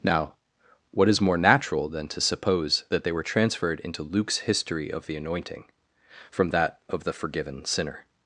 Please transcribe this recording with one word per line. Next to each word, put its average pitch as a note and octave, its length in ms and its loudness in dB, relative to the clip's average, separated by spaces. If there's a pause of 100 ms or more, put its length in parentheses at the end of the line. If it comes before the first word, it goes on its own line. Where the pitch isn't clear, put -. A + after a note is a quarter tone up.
Now, D#2+ 300 0 (580)
what G2 180 6
is G#2 120 4
more F#2 160 4
natural E2+ 520 4
than D#2 200 -6
to - 120 -8
suppose F2 680 0
that F2 160 0
they F2 80 0
were E2 100 -2
transferred F2 580 0
into E2 220 -8
Luke's F#2 360 -2
history E2 520 -2
of - 160 -8
the D#2 100 -6
anointing, D#2+ 480 -6 (680)
from F2+ 200 2
that E2 280 2 (100)
of E2 160 -4
the E2 80 -2
forgiven D2 520 -6
sinner? - 420 -4 (180)